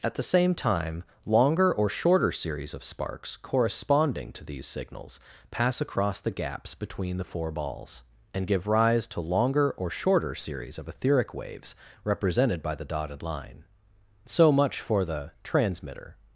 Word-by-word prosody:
At 115 - -2
the 130 - -2
same 180 +4 +4
time 85 - -1 0.2
longer 145 +12 +5
or 105 -9 +2
shorter 175 - +3
series 75 -2 -1
of - - -10
sparks - - -3
corresponding 140 +3 +1
to - - -7
these 70 -3 -7
signals - - -3 0.3
pass 120 +1 +1
across 100 -9 -1
the - - -3
gaps - - -4
between 90 -1 -6
the 90 - -3
four 80 -1 -5
balls, 70 -5 -6 0.3
and 95 -1 -3
give 95 -2 +1
rise 115 +2 +4
to 85 - -5
longer 125 - +2
or 90 -2 -5
shorter 185 - +2
series 65 -4 -3
of - - -12
etheric 130 -3 +1
waves - - -8 0.3
represented 100 - +1
by 80 - -2
the 75 +1 -8
dotted 75 -1 -5
line. 80 -3 -8 0.6
So 165 -3 +7
much 140 -1 +2
for 100 -5 +1
the 80 -2 -6
"Transmitter." - - -2
100 Hz, 160 wpm, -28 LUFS, 80-130 Hz, 0.6 s, So